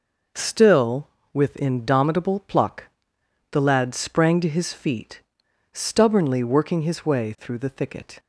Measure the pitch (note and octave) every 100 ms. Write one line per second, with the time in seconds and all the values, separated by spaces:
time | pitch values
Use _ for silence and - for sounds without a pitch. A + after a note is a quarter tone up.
0 | _ _ _ - - - A3 D#3 A#2 C3
1 | - _ _ C#3+ C#3+ - C#3 B2+ A2+ C3+
2 | D3 E3 F3 G3 _ E3 G#2 - - _
3 | _ _ _ _ _ D3+ C#3 C3+ B2+ B2
4 | - - D#3+ E3+ E3 D#3 E3+ - D#3+ A2+
5 | - - _ _ _ _ _ - - -
6 | G#3+ G#3 D3 B2+ A#2+ C#3 D#3 E3+ D#3 E3
7 | D#3 C3+ A2 G#2+ - A#2+ C3+ - C3+ -
8 | - -